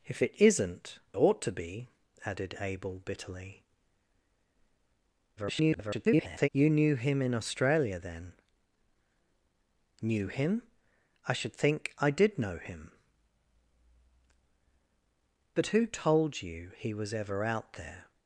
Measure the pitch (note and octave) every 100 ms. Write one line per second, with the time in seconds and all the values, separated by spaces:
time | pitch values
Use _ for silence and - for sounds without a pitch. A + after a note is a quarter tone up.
0 | - - B2 - G#3+ G3 F#2 F2 - -
1 | _ F#2+ D#3+ G#3+ - F#2+ E2+ G2+ B2+ _
2 | _ _ - F#2+ F#2 - G2 F#2 G2 F#2
3 | F#2+ F#2+ - F#2 F#2+ F#2+ _ _ _ _
4 | _ _ _ _ _ _ _ _ _ _
5 | _ _ _ - G2+ - D#3 D#3 G#2 G#2
6 | G#3 D#3+ - - C#3+ C3+ D3+ D3+ D3+ C3+
7 | C3 C#3 B2+ A#2 - - C3 D#3+ A#2+ F2+
8 | F2 E2 F2+ - _ _ _ _ _ _
9 | _ _ _ _ _ _ _ _ _ _
10 | A2 A2 F#2+ - D3+ A3+ - _ _ _
11 | _ _ - B2+ A2+ - D3 D3+ - -
12 | D3 C#3+ G#3 F3 G#2 E2 - E2+ D#2 _
13 | _ _ _ _ _ _ _ _ _ _
14 | _ _ _ _ _ _ _ _ _ _
15 | _ _ _ _ _ - D#3+ G#3+ A3+ -
16 | D#3+ D#3 D#3 - F2+ E2 F2 - A#2 G#2
17 | G#2 A2 G2+ G2 A2 A2+ - - C#2+ F2+
18 | - _